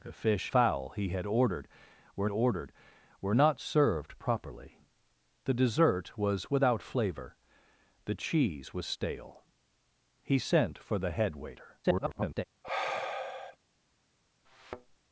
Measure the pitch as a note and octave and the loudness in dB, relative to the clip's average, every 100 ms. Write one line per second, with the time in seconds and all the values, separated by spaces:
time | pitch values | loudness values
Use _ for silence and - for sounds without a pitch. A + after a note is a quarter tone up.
0 | A#2+ - A2+ G2+ - B2 A#2 D2 C2 - | -14 -2 2 2 2 4 4 2 -4 -4
1 | G2 F#2 G2 A2+ B2 D#2+ C#2 - - - | -2 -2 0 2 2 0 -6 -20 -20 -20
2 | - - G#2 G2+ B2 F#2 C#2+ _ - - | -14 -4 -2 2 2 0 -6 _ -20 -20
3 | _ _ G2 A#2 D3+ C#3+ - D#3 C#3 E2 | _ _ 0 4 4 2 0 2 4 2
4 | D2 - - A2+ D2 A1+ - - _ _ | -6 -6 -2 -2 -4 -14 -16 -20 _ _
5 | _ _ _ _ - A#2+ B2+ A2+ D#3+ F#2 | _ _ _ _ -4 2 2 4 4 4
6 | - - G2+ G2 - C3+ C3 A2+ - C3 | -4 -2 0 0 0 2 2 2 -2 0
7 | G#2 D#2+ B1 _ _ _ _ _ _ _ | 0 -2 -12 _ _ _ _ _ _ _
8 | - G2 - D#3+ A2+ D2 C2+ F#2 - - | -6 -6 0 2 2 0 -6 -6 -6 -4
9 | F2 C2+ A#1+ - _ _ _ _ _ _ | -4 -4 -10 -18 _ _ _ _ _ _
10 | _ _ - C3+ - E3 G2+ - - G2+ | _ _ 0 0 4 2 2 -4 -4 -2
11 | F2+ E2 G#2 C#2+ C#2+ B1+ - - - F#3 | 0 0 0 0 -10 -12 -20 -4 0 0
12 | D#3 - F#3+ - F#2 _ - - - - | -2 -4 -4 -4 -8 _ -8 -4 -4 -4
13 | - - - - - - _ _ _ _ | -6 -6 -8 -10 -14 -16 _ _ _ _
14 | _ _ _ _ _ - - B2 B2 _ | _ _ _ _ _ -20 -16 -16 _ _
15 | _ | _